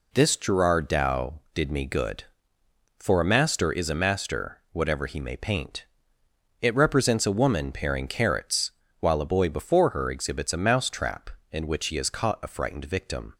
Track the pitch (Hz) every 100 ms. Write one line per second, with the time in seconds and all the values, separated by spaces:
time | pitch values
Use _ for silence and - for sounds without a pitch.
0 | _ 123 156 - - 95 87 85 73 78
1 | 67 65 64 76 _ - 71 73 67 76
2 | 55 50 - _ _ _ _ _ _ _
3 | - 92 82 117 151 - 82 - 80 76
4 | 95 98 - 62 50 - _ 82 78 71
5 | 69 76 65 65 - 98 - - - _
6 | _ _ _ _ _ _ 120 117 151 139
7 | 123 113 107 101 135 90 69 - 73 67
8 | 65 - 113 58 - - - _ _ _
9 | 87 78 76 92 90 71 - 175 165 -
10 | 65 65 - 71 78 82 104 127 - -
11 | 60 - - - _ 80 78 78 - 76
12 | 65 - 113 - - - 65 71 69 82
13 | - 69 52